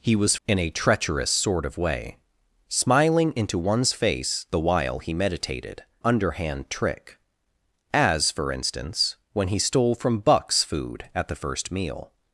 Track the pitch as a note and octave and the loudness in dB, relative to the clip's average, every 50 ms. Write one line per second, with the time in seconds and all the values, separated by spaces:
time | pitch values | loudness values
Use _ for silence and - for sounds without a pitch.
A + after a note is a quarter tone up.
0 | - B2 A2+ G2+ G#2 G2+ - - _ - G#2 F#2 E2+ D#2+ - - - B2 A2 - | 4 2 2 4 4 2 0 0 _ 0 0 0 0 -2 -4 0 2 2 2 2
1 | - - D#2 C#2 B1 - - - - A2 F#2 E2+ C#2+ C#2+ - E2+ F2 E2 C#2+ A#1+ | 0 -2 -2 -2 -2 -2 -2 0 0 0 0 0 -2 -4 -4 -2 -2 -2 -2 -4
2 | A1+ - - _ _ _ _ _ _ _ _ _ _ _ - - - C3 B2+ C#3 | -6 -12 -16 _ _ _ _ _ _ _ _ _ _ _ -4 -2 2 4 4 4
3 | D#3 D#3+ D#3+ E3 E3 D#3 - A#2+ G#2+ G2 - F2+ E2+ G2 G#2+ A#2+ C3 - - - | 4 4 4 4 2 2 0 -2 -2 0 -2 -2 0 2 2 2 2 0 0 2
4 | A#2 G#2 D2 B1+ C2 - - - - _ - E2+ D#2+ E2+ F2+ E2+ C#2 B1+ B1 C2+ | 2 2 2 0 -4 -4 -6 -6 -4 _ -2 0 2 4 2 2 2 0 -4 -4
5 | - - E2 E2+ G2 G2+ F2 D#2 - - C2 B1 - - - - - _ _ _ | -4 -4 -2 0 0 0 0 -2 -4 -6 -6 -8 -8 -12 -14 -14 -18 _ _ _
6 | - A#2 B2 A2+ G2 E2+ - - F2 D#2 C#2+ C2+ C2 _ - - A#2 F2+ C2 - | 0 2 2 2 2 0 -2 -2 -4 -4 -4 -6 -6 _ -6 -2 -2 -2 -2 -4
7 | _ - - _ _ _ _ _ _ _ _ _ _ _ _ _ _ _ - C#3+ | _ -20 -20 _ _ _ _ _ _ _ _ _ _ _ _ _ _ _ 0 2
8 | C#3+ G2+ E2 D#2 D2 - - - D2 C2+ C2+ C2 - - - A#1+ - - - - | 2 2 2 2 0 -2 -2 -2 -4 -2 -4 -4 -4 -6 -6 -6 -8 -6 -2 -2
9 | - - - _ _ _ _ G#2 G2 F2+ G#2 F#2+ - - - C3+ A#2+ A#2+ A#2+ - | -2 -2 -4 _ _ _ _ -2 0 0 0 0 0 2 2 4 4 4 2 0
10 | - C3 A#2 G#2+ G#2 D3+ C#3 - - - - - - - - D2+ B1+ A#1+ A1+ - | 0 0 0 2 4 4 4 4 4 0 -2 -2 0 0 -4 -4 -4 -6 -10 -12
11 | - - - F2+ E2 - - - - C#2+ C2 - - - F2 F#2+ F#2+ D2+ A#1 - | -14 -6 -4 -4 -4 -4 -6 -6 -6 -6 -6 -6 -6 -6 -4 -4 -4 -4 -6 -8
12 | - - _ _ _ _ | -12 -16 _ _ _ _